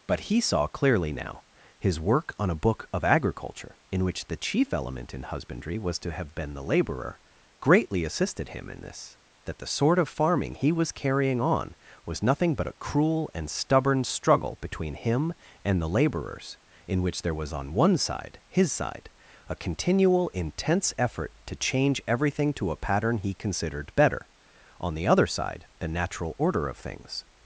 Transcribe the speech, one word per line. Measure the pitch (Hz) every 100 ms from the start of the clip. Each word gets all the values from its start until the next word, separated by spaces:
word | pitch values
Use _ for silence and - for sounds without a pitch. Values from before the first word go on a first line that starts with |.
| -
But | 90
he | - 226
saw | - 82 73
clearly | - 139 110 78
now | 67 - - _ _ - _
(his | 101 78
work | 80 139 - -
on | 101
a |
book | 80 113 110 -
of | 90
agriculture, | 87 151 113 - - - - - _
in | 92
which | 92 -
the | - 80
chief | - 208 269
element | 76 64 64 60
in | -
husbandry | 65 73 - 64 80 107
was | 92 85
to | 87
have | 80 78
been | - 73
the | 71
laborer, | 69 156 156 67 - - _ _ _ _
greatly | 131 190 - 95
assisted | 80 - 185 - 76
him | - 50
in | 50
this) | 50 - - - _ _
that | - -
the | -
sort | - 143 175
of | 156
farming | - 156 165 67
he | - 143
was | 165 165
carrying | - 139 139 135 123
on | 139 113 50 - - -
was | - 80
nothing | 107 139 175
but | 139 78
a |
cruel | - - 143 156 160 156
and | 85 78
stubborn | - - 135 135 135
struggle | 127 - - 151 62 -
between | - - 78
him | 71 117 123 160 - - -
and | 101 92
the | 80
laborers, | 101 151 80 55 50 - - _ - -
in | 92
which | 90 -
there | 87
was | 78 73
on | 76 69
one | 85 165 180
side, | - - - - _
his | 180 185
side, | - 58 - - _ - - -
a |
continual | 80 - 80 - 190 190 180 180
intense | 95 80 - - 180 - -
effort | 123 - 76 -
to | -
change | - - 131 139 131 -
everything | 120 147 - 147
to | - 92
a | 73
pattern | - 101 113 117
he | 98
considered | 95 107 90 80 73 73
better; | - 147 67 - _ _ - - -
on | 87
the | 78 92
other | 185 98
side, | - 50 60 - _
the | 82
natural | 82 87 - 82 -
order | 160 123 71
of | 58
things. | - 50 - - - _